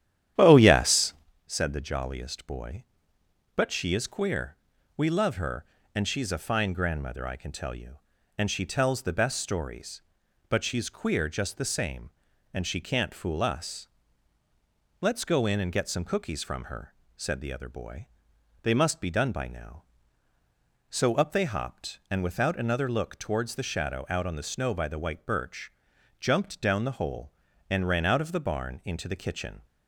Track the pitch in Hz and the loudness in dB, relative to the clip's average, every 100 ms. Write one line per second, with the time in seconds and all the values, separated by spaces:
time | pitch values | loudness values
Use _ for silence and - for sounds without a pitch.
0 | _ _ _ - 196 143 107 65 62 - | _ _ _ 8 12 12 12 10 6 2
1 | - - - _ _ - 76 71 67 69 | 2 -6 -20 _ _ -4 -2 -2 -4 -4
2 | 65 65 64 - - 65 58 92 _ _ | -4 -6 -8 -12 -10 -10 -8 -12 _ _
3 | _ _ _ _ _ - 208 - 185 95 | _ _ _ _ _ -2 -2 -2 0 0
4 | - - 202 104 60 - _ _ _ - | -2 -4 -2 -2 -4 -12 _ _ _ -2
5 | 160 170 208 90 73 60 - _ _ 104 | 0 2 0 -2 -4 -6 -12 _ _ -4
6 | 101 143 110 85 - 110 101 90 87 76 | -2 -2 -2 -4 -2 0 0 0 -2 -2
7 | 67 64 64 64 73 - 67 60 60 69 | -6 -8 -8 -8 -10 -8 -8 -8 -12 -18
8 | _ _ _ - 104 - 90 - 131 127 | _ _ _ -4 -2 -2 -2 0 2 0
9 | - 85 123 - - 92 69 58 - - | -2 0 0 0 -4 -4 -4 -10 -14 -18
10 | _ _ _ _ _ 113 - 123 110 - | _ _ _ _ _ -2 0 -4 -4 -4
11 | 220 143 78 - 98 - 139 - 92 64 | -2 0 0 -2 -4 -4 -4 -2 -4 -6
12 | 57 _ _ _ _ 98 90 92 - 131 | -14 _ _ _ _ -6 -4 -4 -2 -2
13 | 101 - 90 80 113 71 - - - _ | -2 -4 -4 -2 -2 -2 -10 -12 -16 _
14 | _ _ _ _ _ _ _ _ _ _ | _ _ _ _ _ _ _ _ _ _
15 | 190 233 - 160 110 101 90 98 - - | -2 -2 0 2 4 2 2 0 -2 -4
16 | 85 208 - 73 - 67 58 58 - _ | -2 -4 -4 -8 -6 -8 -8 -12 -12 _
17 | _ - - 69 71 64 64 64 57 64 | _ -8 -4 -4 -4 -8 -10 -12 -12 -14
18 | - _ _ _ _ _ 113 117 160 - | -16 _ _ _ _ _ 0 2 2 0
19 | 92 90 131 80 64 60 57 73 _ _ | -2 0 0 -2 -8 -10 -14 -18 _ _
20 | _ _ _ _ _ _ _ _ _ - | _ _ _ _ _ _ _ _ _ 0
21 | 123 165 151 196 170 92 62 - - - | 2 4 2 2 0 -2 -6 -10 -18 -18
22 | _ 95 90 - 135 - 117 123 131 117 | _ -2 -2 0 0 0 -2 0 0 -2
23 | 90 - - 107 117 - 131 - 71 65 | -2 -8 -4 -4 -2 -6 -4 -4 -4 -4
24 | 65 90 90 78 - - 127 87 78 78 | -4 -2 -2 -4 -6 -2 -2 0 -2 -2
25 | 82 76 - 95 65 - - _ _ _ | -4 -6 -2 -2 -2 -12 -16 _ _ _
26 | _ _ - 156 196 - 107 98 123 127 | _ _ 0 0 0 -2 2 2 0 -2
27 | 76 60 62 _ _ _ _ 95 90 87 | -4 -6 -12 _ _ _ _ 0 2 2
28 | 85 131 156 175 135 71 64 67 - 82 | 4 2 0 -4 -2 -4 -6 -8 -6 -6
29 | 92 92 - - - 50 - _ | -4 -4 -4 -6 -10 -12 -20 _